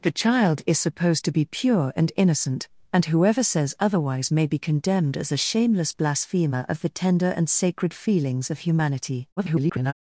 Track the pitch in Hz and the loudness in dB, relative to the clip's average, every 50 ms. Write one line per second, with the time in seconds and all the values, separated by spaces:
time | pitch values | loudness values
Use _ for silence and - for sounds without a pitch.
0 | - 175 - - - 220 247 254 220 175 156 143 - - 165 - - 165 - - | -2 -2 -2 0 0 2 4 4 4 2 2 0 0 0 0 0 0 -4 -2 0
1 | 170 175 165 - - 165 147 160 147 - - - - 254 240 185 139 131 - - | 0 2 2 2 0 0 0 0 -2 -2 -4 -2 0 2 2 2 2 0 0 0
2 | 160 160 - - 196 180 156 - - 139 131 - - - - - - _ - 180 | 0 0 2 2 2 4 2 2 -2 -4 -4 -6 -6 -12 -16 -20 -10 _ 0 0
3 | 170 160 160 165 180 208 220 269 240 - - 165 143 139 - - 196 208 202 175 | 2 2 2 4 4 4 2 2 0 0 0 0 -2 -2 -2 -2 -2 0 0 0
4 | 147 135 131 131 131 - 151 156 160 147 156 143 - - 151 147 - 190 190 190 | -2 -2 -2 -4 -2 0 0 0 2 0 -2 -4 -2 -2 -2 0 0 0 0 2
5 | 165 139 135 156 156 - 147 135 - - - 220 233 240 220 185 160 - - - | 0 0 -2 -4 -4 -4 -2 -2 -2 -2 0 0 2 2 2 0 0 -4 -2 -2
6 | 156 151 143 - - - - 180 170 147 127 127 123 - - - - 170 _ - | -2 -2 0 -2 -4 -2 0 0 0 0 0 -2 -4 -4 -6 -4 -4 -6 _ -2
7 | 180 185 180 175 180 180 - - 165 156 - - 190 180 170 - - 170 - - | 0 2 2 2 2 0 0 0 -2 0 0 0 0 -2 -2 -2 -4 -4 -4 -4
8 | - 226 208 175 143 135 127 127 131 - 156 - - 170 160 160 156 147 139 131 | -2 0 0 2 0 0 -2 -4 -4 -6 -8 -6 -2 0 0 2 2 0 -2 -4
9 | - - 135 123 127 _ _ 190 202 151 160 151 135 170 - - 127 135 - _ | -4 -6 -6 -8 -8 _ _ -6 -4 0 0 0 0 0 0 0 -2 -2 -4 _